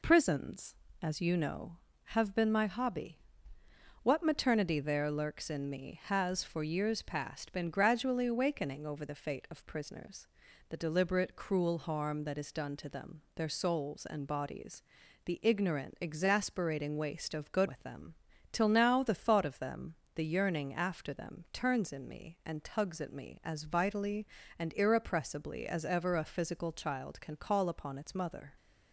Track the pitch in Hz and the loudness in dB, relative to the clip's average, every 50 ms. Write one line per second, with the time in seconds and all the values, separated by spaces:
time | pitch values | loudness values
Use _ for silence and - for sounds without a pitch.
0 | - - 330 339 277 - 151 135 - - - - - - - - - - - - | 8 8 8 8 8 6 0 0 -2 -6 -10 -10 -14 -16 -18 -20 -20 -20 -12 -4
1 | - 160 151 - 175 170 180 175 151 143 - - - - 170 - - _ _ _ | -4 -4 -2 0 0 2 2 2 2 0 -2 -6 -8 -10 -12 -16 -20 _ _ _
2 | _ - - 220 226 202 196 226 226 220 214 214 214 202 180 226 254 247 175 156 | _ -2 0 0 0 2 2 2 2 4 4 2 0 0 -2 -2 -2 -2 -2 -4
3 | - 175 170 - - - - - - - - - - - - - - - - - | -8 -8 -12 -18 -20 -20 -20 -20 -18 -18 -18 -16 -18 -20 -20 -20 -20 -20 -20 0
4 | - 233 285 320 349 311 285 - - 262 233 214 196 165 160 147 139 151 147 147 | 4 4 4 6 6 2 2 4 4 4 6 6 4 4 2 0 2 2 2 2
5 | 147 151 147 147 151 151 - - - - 151 143 139 143 139 131 135 - - - | 2 2 0 0 0 -2 -4 -6 -6 -6 -4 -4 -2 -4 -4 -6 -8 -10 -12 -14
6 | - - 202 196 185 180 185 180 - - - 160 151 156 160 185 202 220 226 214 | -4 -2 0 2 2 2 0 -2 -4 -4 -4 -2 -2 0 0 0 2 0 0 -2
7 | - - - 151 135 - - - - - - 180 175 170 156 196 196 220 240 226 | -4 -4 -4 -4 -4 -4 -8 -12 -14 -6 -4 -2 -2 0 2 4 6 6 6 4
8 | - 262 254 247 247 240 233 233 254 285 294 - 180 139 135 147 151 151 147 147 | 2 0 2 2 2 2 2 2 2 2 2 0 -4 -4 -4 -6 -6 -6 -6 -6
9 | 151 143 147 - - 156 143 131 - - 147 - - - - 156 147 - - - | -6 -8 -8 -6 -4 -4 -4 -4 -6 -12 -14 -14 -14 -8 -6 -6 -6 -6 -10 -12
10 | - - 190 - - _ _ - - - - - - _ - 151 170 160 160 180 | -12 -14 -16 -18 -18 _ _ -20 -20 -20 -20 -20 -12 _ -8 -4 -2 2 4 4
11 | 185 170 185 185 180 - - - - - 202 185 175 170 170 165 - 170 156 151 | 2 4 4 2 2 0 -4 -14 -2 0 2 4 4 4 2 0 -2 -2 0 0
12 | 151 151 151 151 147 147 143 147 147 - _ 165 147 143 143 143 - 143 - 135 | 0 0 0 -2 -2 -2 -4 -4 -6 -4 _ -4 -4 -4 -6 -6 -8 -8 -8 -8
13 | - - - 151 _ _ _ - 160 156 - - - 180 170 160 139 143 147 - | -10 -10 -14 -16 _ _ _ -4 -2 -2 -2 0 2 2 2 2 0 -4 -6 -8
14 | - - - 151 139 143 147 143 147 - 135 - - - - - _ _ _ - | -10 -8 -6 -6 -4 -2 -2 -2 -2 -4 -6 -8 -10 -12 -14 -16 _ _ _ -20
15 | - - - _ _ - 175 - - 220 233 196 202 180 156 139 135 - - - | -20 -20 -20 _ _ -4 -4 2 4 4 4 4 2 2 2 0 -2 -6 -6 -6
16 | - 160 151 151 180 190 202 208 196 - _ 185 175 165 156 147 147 147 151 151 | -6 -6 -2 0 4 4 4 4 2 -2 _ -2 0 0 0 0 -2 -2 -2 0
17 | 156 147 147 160 - - - 156 147 - - 190 196 190 131 - - 127 120 - | -2 -2 -4 -6 -6 -6 -6 -6 -6 0 2 2 2 2 0 -10 -12 -12 -12 -12
18 | 76 160 160 - _ _ - _ - - - - 226 208 214 226 233 240 247 262 | -14 -16 -18 -20 _ _ -20 _ -18 -8 2 4 4 6 8 6 6 6 6 4
19 | 269 - 196 - - - 220 202 - 147 - - 135 131 - - 131 160 165 _ | 4 2 0 2 4 4 6 6 4 2 -4 -4 -6 -6 -6 -6 -8 -10 -12 _
20 | _ _ _ - 160 156 160 185 202 196 170 151 143 139 - - 175 190 170 - | _ _ _ -4 -2 0 2 2 2 2 2 0 -2 -2 -2 -2 -2 -2 -4 -6
21 | - - 143 - - - - 180 175 _ - - - 254 254 240 185 - 143 139 | -8 -8 -8 -6 -8 -10 -12 -14 -14 _ -8 -2 0 2 2 2 0 -2 -4 -10
22 | 131 - 120 - - 165 170 _ _ - 160 151 _ - - 220 208 185 165 - | -10 -10 -12 -12 -14 -16 -16 _ _ -6 -6 -6 _ -4 -2 0 0 0 -2 -6
23 | 151 - - 139 127 - - - - 165 160 147 151 151 170 170 185 202 208 208 | -8 -6 -6 -10 -10 -12 -16 -10 -8 -6 -6 -6 -6 -2 0 2 2 2 0 -2
24 | 196 208 208 214 214 - - - - - - - 170 160 - - 202 208 226 220 | -4 -2 -4 -4 -6 -10 -16 -20 -20 -20 -8 -6 -6 -4 0 2 4 6 4 4
25 | 226 - - 160 - - - 151 - - - 123 - - - 165 156 - 180 175 | 2 0 -2 -2 -2 -2 -8 -8 -8 -6 -6 -6 -4 -4 -4 -2 0 0 0 0
26 | 165 180 175 165 156 - - - 170 - 170 - 170 165 - - - 156 139 131 | 2 2 0 0 0 -2 -2 -2 -2 -2 -2 -4 -4 -6 -4 -4 -4 -2 -2 -2
27 | 131 139 - - - - 151 - - - 208 202 190 175 165 - - 143 135 139 | -6 -8 -10 -12 -10 -10 -10 -10 -2 2 2 2 4 2 0 -4 -6 -8 -8 -8
28 | 147 - - 185 180 170 - - - 139 - - _ _ _ _ _ _ | -10 -6 -4 -2 -2 -2 -4 -8 -14 -14 -20 -20 _ _ _ _ _ _